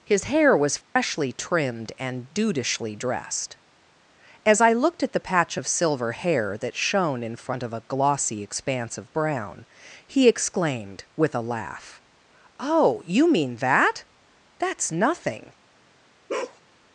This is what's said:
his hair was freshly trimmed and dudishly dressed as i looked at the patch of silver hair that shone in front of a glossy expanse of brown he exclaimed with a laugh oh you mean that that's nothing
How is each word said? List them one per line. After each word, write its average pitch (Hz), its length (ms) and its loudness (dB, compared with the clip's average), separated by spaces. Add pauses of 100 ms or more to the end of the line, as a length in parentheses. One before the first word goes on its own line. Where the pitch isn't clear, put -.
his 202 220 0
hair 277 320 4
was 143 200 2
freshly 160 540 -2
trimmed 120 640 -2
and 127 360 -8
dudishly 131 640 -2
dressed 117 640 -6 (880)
as 214 160 6
i 226 100 8
looked 269 320 0
at 240 80 -4
the 180 80 0
patch - 380 0
of 131 100 -6
silver 127 440 0
hair 117 460 0
that 123 160 -6
shone 156 480 -2
in 117 140 -8
front 127 260 -8
of 120 120 -8
a 113 140 -10
glossy 135 540 0
expanse 120 560 -6
of 98 160 -16
brown 123 540 -4 (400)
he 262 220 4
exclaimed 127 760 0 (100)
with 156 180 2
a 120 80 -2
laugh 113 640 -8 (560)
oh 247 480 2
you 277 240 4
mean 135 240 2
that 160 480 2 (560)
that's 359 320 -4
nothing 160 640 -2 (1400)